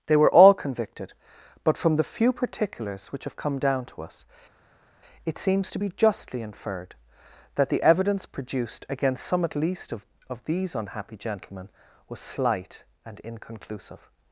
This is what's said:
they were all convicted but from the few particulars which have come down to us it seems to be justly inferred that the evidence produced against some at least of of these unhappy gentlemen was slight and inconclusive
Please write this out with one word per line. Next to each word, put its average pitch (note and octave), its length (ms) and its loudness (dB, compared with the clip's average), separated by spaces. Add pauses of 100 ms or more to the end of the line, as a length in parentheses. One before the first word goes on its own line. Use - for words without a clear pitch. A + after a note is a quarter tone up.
they D#3 80 6
were D3+ 160 6
all F#3+ 220 12
convicted A#2+ 600 -6 (500)
but - 140 2
from D#3+ 180 2
the D3+ 80 2
few A#3+ 300 0
particulars - 760 -6
which - 140 -8
have C#3+ 100 -8
come C#3 240 -4
down C3+ 260 0
to - 160 -14
us - 240 -14 (1000)
it D#3+ 120 -4
seems F#3+ 320 0
to F3+ 100 -6
be G3+ 100 -2
justly G#3 520 2
inferred G2+ 540 -8 (600)
that C#3 140 2
the - 120 0
evidence F#3 440 4
produced - 640 -6
against C3+ 360 -2
some F3+ 200 0
at D#3 100 -6
least E3 380 -2
of G#2+ 120 -10 (240)
of A#2+ 160 -10
these F3+ 300 -2
unhappy G#2+ 420 -6
gentlemen G2 520 -8 (400)
was A#2+ 120 -6
slight A2+ 640 -2 (200)
and G#2+ 140 -12
inconclusive - 920 -12 (240)